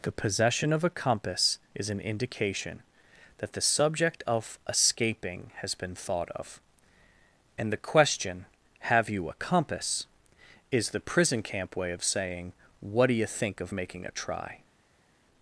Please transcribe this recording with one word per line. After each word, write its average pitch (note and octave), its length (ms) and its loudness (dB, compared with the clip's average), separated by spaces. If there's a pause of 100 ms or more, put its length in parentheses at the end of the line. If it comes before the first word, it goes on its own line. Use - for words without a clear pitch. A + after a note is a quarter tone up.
The - 80 0
possession A2+ 600 2
of D#3+ 100 2
a F3 60 2
compass - 680 0 (140)
is G2+ 160 -4
an G2+ 100 -2
indication G2+ 840 -4 (560)
that G#2 120 -6
the - 80 -6
subject D#3 680 2
of A#2 400 0
"escaping" F#2+ 920 0
has - 180 -4
been F2+ 200 -6
thought F2 400 -4
of, - 240 -10 (1000)
and A2+ 120 -2
the G#2 140 -4
question, G2 600 4 (380)
"Have A#2 260 4
you F#2+ 180 -2
a C#2+ 60 -8
compass?" - 720 -2 (680)
is A#2 200 2
the G#2 100 -4
prison D3 400 2
camp F#2+ 340 -6
way F2+ 160 -2
of F2 100 -6
saying, F2+ 520 -2 (260)
"What A2 280 4
do B2+ 60 4
you A2 120 2
think - 340 -4
of F2+ 140 -6
making F#2 340 -6
a G2 60 -8
try?" - 480 -8 (840)